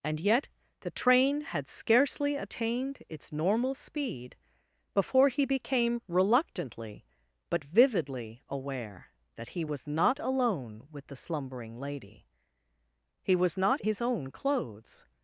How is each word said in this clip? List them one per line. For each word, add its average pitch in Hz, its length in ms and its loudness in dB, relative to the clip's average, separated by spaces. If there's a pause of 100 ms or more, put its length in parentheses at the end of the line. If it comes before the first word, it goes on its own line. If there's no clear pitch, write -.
And 156 160 0
yet 202 300 2 (320)
the 180 100 -4
train 269 500 4
had 160 260 -4
scarcely 285 680 2
attained 247 720 -4
its - 240 -8
normal 220 440 2
speed 160 600 -6 (580)
before 262 360 4
he 277 160 0
became 240 640 0
reluctantly 175 960 0 (440)
but 165 140 0
vividly 143 880 2
aware 131 580 -6 (280)
that 113 140 -8
he 165 160 -2
was 151 220 -4
not 165 340 2
alone 214 680 -2
with - 180 -12
the 131 80 -8
slumbering 127 600 -6
lady; 139 480 -10 (960)
he 185 140 2
was 175 220 0
not 202 240 2
his 214 220 -2
own 190 280 -2
clothes. 131 760 -4 (160)